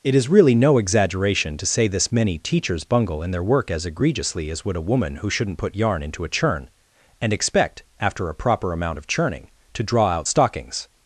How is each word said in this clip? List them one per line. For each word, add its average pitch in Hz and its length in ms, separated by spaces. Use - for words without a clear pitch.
It 135 120
is 131 140
really 160 260
no 131 240
exaggeration 95 760
to - 100
say 113 200
this 95 240
many 107 280
teachers 95 440
bungle 87 380
in 85 80
their 90 140
work 120 260
as 85 160
egregiously 85 640
as 80 160
would 98 100
a 85 60
woman 82 360
who 104 120
shouldn't 98 300
put - 160
yarn 101 260
into 76 220
a 80 60
churn, 82 420
and 110 100
expect, - 520
after 98 280
a 80 60
proper 101 400
amount 82 260
of 78 100
churning, 123 440
to - 100
draw 110 240
out 85 220
stockings. - 640